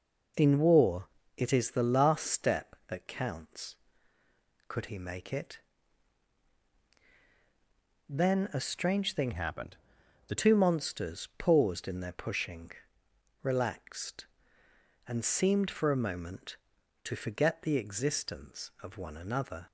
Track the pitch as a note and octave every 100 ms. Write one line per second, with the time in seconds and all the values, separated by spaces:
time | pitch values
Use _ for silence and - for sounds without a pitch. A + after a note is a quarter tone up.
0 | _ _ _ - D3 C#3+ E3 D#3+ A2 F2
1 | - _ _ - B2 C3 A2+ B2+ A#2+ B2+
2 | C#3+ D#3 - - C3 E2+ - - - F#2
3 | - - B2+ E2 D#2 - - - _ _
4 | _ _ _ _ _ _ _ - - G2
5 | F2+ F2+ - C3+ - - _ _ _ _
6 | _ _ _ _ _ _ _ _ _ _
7 | _ _ _ _ _ _ _ _ _ _
8 | - C#3+ F#3 G3 G3 - - - F3+ G3+
9 | F#3+ - B2+ F2 E2 - - - _ _
10 | _ _ _ - A3 G#3+ F#3 E3 - -
11 | F2 F2 - _ - D#3+ A2 F2 - F2+
12 | F2+ - - G2+ - E2 D#2+ - _ _
13 | _ _ _ _ C3+ B2+ A#2 - - -
14 | - - - _ _ _ _ _ _ _
15 | - A#2+ A2 - F#3+ G3+ F#3+ - D3+ C3+
16 | A2 F2+ E2+ F#2+ - - _ _ _ _
17 | - A2+ B2 G#2 D3+ - D#3+ C#3+ G#2+ G2
18 | C#3 - - D2 C#2 - - _ F#2+ G2+
19 | E2 D2+ F2+ B2 C3 E2+ F2